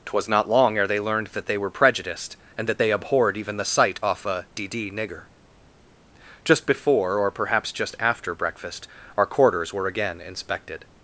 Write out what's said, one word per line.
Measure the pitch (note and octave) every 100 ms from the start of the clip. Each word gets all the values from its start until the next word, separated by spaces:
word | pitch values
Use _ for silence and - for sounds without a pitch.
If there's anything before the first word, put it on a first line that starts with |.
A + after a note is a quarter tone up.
'Twas | - G2+ F#2+
not | G#2+ G#2
long | A#2 B2 G#2+
ere | G2
they | G#2
learned | G#2 G#2+ G#2+
that | G#2
they | - G#2
were | G2
prejudiced, | - C3+ A2 F2+ E2 - - - -
and | A2
that | G#2+
they | A2+
abhorred | G#2 G2+ C3+ A2 G2+
even | G2+ G#2
the |
sight | G2 - A2+ F#2
off | G#2 F2+
a | G2+ F#2 -
"d | -
d | G2 A2+ G#2
nigger." | G2+ G#2+ F2 - - _ _ - _ - _ _ - - -
Just | - D#3 -
before, | C3+ - B2+ F#2 G2+
or | G2+
perhaps | - G2 G#2+ -
just | - G#2+ -
after | A#2 A#2 -
breakfast, | E2 F2 - F2+ - - - - -
our |
quarters | G2 - C3 F2+ E2
were | G2 F#2+
again | F#2 G2+ E2+
inspected. | F2 F#2 - F2+ - D#2+ - -